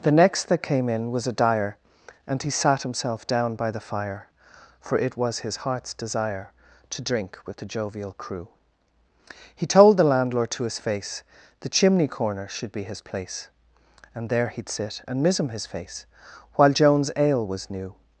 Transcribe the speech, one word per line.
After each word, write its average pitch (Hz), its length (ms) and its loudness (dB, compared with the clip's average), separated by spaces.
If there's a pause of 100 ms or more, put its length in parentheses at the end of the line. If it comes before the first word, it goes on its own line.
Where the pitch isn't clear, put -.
The 156 80 4
next 170 340 6
that 170 180 0
came 127 260 0
in 117 220 -2
was 123 160 -2
a 120 60 -4
dyer, 107 440 0 (500)
And 135 140 -4
he 147 80 -6
sat 139 340 0
himself 120 440 -6
down 120 280 -2
by 113 160 -4
the 107 140 -10
fire, 101 420 -8 (520)
For - 180 -2
it 123 200 -2
was 120 220 -4
his - 180 -8
heart's 127 360 -8
desire 110 580 -6 (400)
To - 100 -10
drink 117 440 -4
with - 120 -12
the - 80 -10
jovial 104 480 -8
crew: - 340 -10 (1080)
He - 120 -6
told 202 300 8
the 180 60 4
landlord 127 480 2
to - 120 -4
his 113 160 -4
face, 104 420 -6 (380)
The 139 100 -10
chimney 190 380 4
corner 101 400 -4
should - 240 -10
be 110 100 -6
his 98 200 -10
place, - 480 -10 (680)
And 117 140 -8
there 117 200 0
he'd - 200 -10
sit - 380 -8
and 131 160 -2
mism 170 280 0
his 110 160 -10
face, - 400 -12 (480)
While 143 180 8
Joan's 147 420 4
ale 143 300 2
was 95 240 -6
new. 95 240 -6 (260)